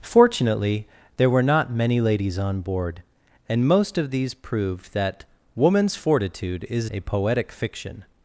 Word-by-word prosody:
Fortunately, 110 Hz, -, +4 dB, 0.3 s
there 130 Hz, 0 st, +5 dB
were 125 Hz, 0 st, +4 dB
not 145 Hz, 0 st, +3 dB
many 120 Hz, +1 st, +1 dB
ladies 100 Hz, -4 st, 0 dB
on 100 Hz, -1 st, -3 dB
board, 90 Hz, -2 st, -5 dB, 0.4 s
and 120 Hz, +3 st, +1 dB
most 190 Hz, +3 st, +3 dB
of 150 Hz, -5 st, -1 dB
these 130 Hz, -1 st, -3 dB
proved 100 Hz, -8 st, -5 dB
that 100 Hz, -2 st, -3 dB, 0.3 s
woman's 195 Hz, -, +4 dB
fortitude 95 Hz, -, -2 dB
is 115 Hz, -2 st, -3 dB
a 100 Hz, -3 st, -7 dB
poetic 105 Hz, +5 st, -1 dB
fiction. -, -, -9 dB
115 Hz, 145 wpm, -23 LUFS, 100-130 Hz, 0.4 s, there